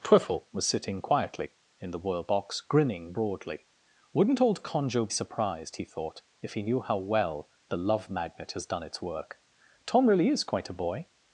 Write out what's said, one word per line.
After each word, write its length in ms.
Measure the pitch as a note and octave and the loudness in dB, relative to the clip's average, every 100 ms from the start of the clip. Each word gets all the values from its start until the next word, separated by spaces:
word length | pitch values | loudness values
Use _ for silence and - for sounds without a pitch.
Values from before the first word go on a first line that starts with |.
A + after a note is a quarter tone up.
Twiffle 420 | - G#3 - E2 _ | 8 6 6 -4 _
was 140 | G2+ - | -4 -2
sitting 360 | A2+ - F#2+ | -2 -2 -6
quietly 480 | - C#3+ F2+ - D2 _ _ _ | 0 0 0 -6 -8 _ _ _
in 120 | F#2 | -8
the 80 | E2+ | -4
Royal 240 | G2 F2 | -2 -4
Box, 380 | E2 G2+ - - | 0 -2 -2 -12
grinning 500 | - D3 C#3+ F2+ E2+ | 2 2 2 -2 -6
broadly. 540 | F#2+ G#2+ F#2+ - D#2 _ _ _ _ _ | -4 -2 -4 -8 -10 _ _ _ _ _
"Wouldn't 260 | C3+ G3+ C4+ | 2 4 4
old 240 | B3 F#3+ | 4 2
Conjo 440 | - D3+ C#3 A#2+ G#2+ | -2 -2 0 0 0
surprised," 680 | - - - G#2 E2 E2 - | -4 -4 -2 -2 -2 -10 -10
he 60 | |
thought, 380 | F2+ - D#2+ - _ _ | -10 -6 -8 -10 _ _
"if 120 | G#2+ | -8
he 80 | A2+ | -6
knew 200 | G#2 B2+ | -2 -2
how 160 | - G#2 | 0 -2
well 520 | F#2+ A2 F2+ D2+ - _ _ | 2 2 2 -4 -10 _ _
the 80 | F2+ | -2
Love 320 | F#2+ A2 - | 0 0 0
Magnet 420 | F#2 E2 - E2 | -6 -6 -8 -10
has 140 | F#2+ - | -8 -6
done 180 | F2+ | -6
its 180 | D#2 - | -6 -8
work? 400 | F2+ D#2 - - _ _ _ _ - | -6 -8 -10 -18 _ _ _ _ 2
Tom 220 | B3 B3+ | 4 6
really 220 | G3 E3 | 6 4
is 140 | D4+ | 2
quite 260 | - G2 - | 0 -4 -4
a 40 | |
boy!" 340 | F2+ F2 G#2 F3 _ _ | -4 -4 -4 -8 _ _